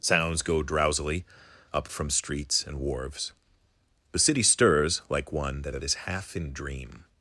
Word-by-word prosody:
Sounds 80 -1 +3
go 80 -1 0
drowsily 75 +4 0 0.5
up - - -3
from 75 - -6
streets 75 -1 +1
and 75 - -10
wharves. 70 0 -6 0.8
The - - -3
city 150 -6 +6
stirs 80 -4 +6
like - - -3
one 70 -2 -4
that - - -8
that 70 - -9
is 70 +6 -1
half 95 +1 -7
in 80 -7 -7
dream. 65 -2 -11
75 Hz, 160 wpm, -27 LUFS, 70-80 Hz, 0.8 s, city